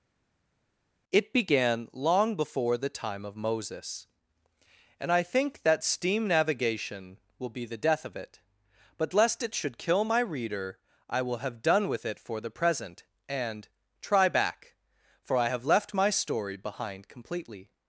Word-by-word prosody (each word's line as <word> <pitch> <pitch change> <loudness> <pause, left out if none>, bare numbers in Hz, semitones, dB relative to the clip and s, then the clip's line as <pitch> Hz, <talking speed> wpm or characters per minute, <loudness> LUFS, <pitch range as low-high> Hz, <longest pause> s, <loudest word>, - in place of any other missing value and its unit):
It - - +4
began 125 - +3
long 180 - +3
before 130 -8 0
the 135 +3 -3
time 100 -6 -7
of 105 0 -10
Moses, 110 -1 -5 0.9
and 175 - -2
I 175 0 +5
think 260 +10 -1
that 160 0 +4
steam 205 +5 +2
navigation 115 - 0 0.2
will 125 - -5
be 120 +1 -7
the 115 0 -8
death 155 +7 +1
of - - -11
it; - - -12 0.6
but 160 +2 -2
lest 220 +3 +5
it 230 -3 -3
should 135 -5 -3
kill 175 +5 +2
my 225 +2 +2
reader 110 - -3 0.3
I 125 +1 0
will 125 -1 -3
have 120 -2 -6
done 205 - +4
with - - -3
it 105 - -4
for 110 -2 -7
the 115 - -7
present, 115 - -1 0.2
and 115 -7 -4 0.3
"try 195 -2 +5
back," - - -1 0.5
for - - -1
I 120 -1 +3
have 125 0 -2
left 205 +10 +3
my 195 +1 +4
story 105 - +1
behind 100 0 -8
completely. 120 - -10
130 Hz, 160 wpm, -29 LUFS, 110-175 Hz, 0.9 s, I